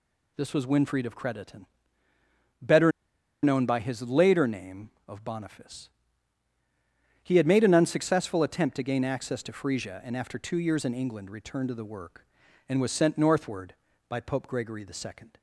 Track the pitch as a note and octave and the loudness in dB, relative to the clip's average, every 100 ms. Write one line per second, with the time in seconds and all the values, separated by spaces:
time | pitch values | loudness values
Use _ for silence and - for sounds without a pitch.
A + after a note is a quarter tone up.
0 | _ _ _ - C#3 D#3 B2+ C#3+ C#3 C3+ | _ _ _ -10 -4 -4 2 2 2 0
1 | A#2+ - B2+ G#2+ F#2+ G#2+ F#2+ _ _ _ | -4 -6 -8 -8 -14 -18 -20 _ _ _
2 | _ _ _ _ _ _ A#2+ D#3 D#3+ - | _ _ _ _ _ _ 4 6 6 2
3 | _ _ _ _ C#3+ C3+ A#2+ A#2+ A2 A#2 | _ _ _ _ 2 2 2 0 -2 -8
4 | B2 C3+ F#3 F3 B2+ G2 F#2 F#2+ G#2+ _ | 0 4 6 6 2 -2 -12 -16 -18 _
5 | - G#2 A2+ A2+ G2 - - - - _ | -18 -12 -10 -10 -12 -20 -20 -20 -20 _
6 | _ _ _ _ _ _ _ _ _ _ | _ _ _ _ _ _ _ _ _ _
7 | _ _ - F3+ D3+ G#3 G#3+ E3+ E3+ D#3 | _ _ 2 4 6 6 8 6 6 0
8 | - F#3 - F3 C#3+ - D3 - B2+ C3+ | -2 -2 0 -2 -2 0 -2 -2 -2 -2
9 | C3 C3 - B2+ - - C#3 C3 G#2 F#2+ | -2 -4 -6 -8 -8 -8 -4 -4 -6 -12
10 | C3 B2 A#2+ - - F3 E3+ D#3 C3+ A#2+ | -8 -8 -8 -10 -6 -4 0 -2 -2 -4
11 | C3 G#2+ F#2+ G#2+ - C#3 C3 A#2 G#2+ G#2+ | -6 -6 -12 -16 -10 -6 -6 -6 -10 -12
12 | E2+ - _ _ _ _ _ C3+ B2 - | -14 -20 _ _ _ _ _ -2 0 2
13 | D#3 D3+ D#3 D#3 - G2 F#2 - _ _ | 0 4 2 2 0 -12 -14 -20 _ _
14 | _ A#2+ - C3+ - B2 A2+ G#2+ G2 - | _ -10 -4 -6 -4 -6 -6 -10 -12 -12
15 | G#2+ - A2+ _ | -14 -14 -20 _